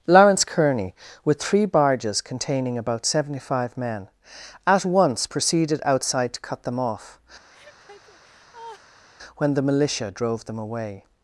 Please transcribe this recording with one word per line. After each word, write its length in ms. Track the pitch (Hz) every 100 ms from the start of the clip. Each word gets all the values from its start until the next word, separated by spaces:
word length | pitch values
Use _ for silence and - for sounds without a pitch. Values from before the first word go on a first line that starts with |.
| -
Lawrence 360 | 180 202 190
Kearney, 520 | - - 151 127 92 - - -
with 160 | 151 147
three 260 | - 202
barges 560 | 208 160 143 127 110 101
containing 540 | - 127 - 135 127
about 300 | 123 117 117
seventy 460 | - 156 147 139 -
five 260 | 131 120 -
men, 320 | 120 107 92 _ - - - - -
at 200 | 190 185
once 400 | 185 170 113
proceeded 580 | - 143 - 165 156 151
outside 480 | 143 131 - 135 123
to 60 | -
cut 220 | - 135
them 160 | - 123
off, 420 | 123 104 - - _ - _ - 587 _ - 403 - - - - - 480 453 427 - _ _ _ - -
when 160 | 147
the 80 | 139
militia 480 | 139 139 147 - 107
drove 340 | 95 117 113
them 140 | - 110
away. 460 | 110 117 110 98 _ _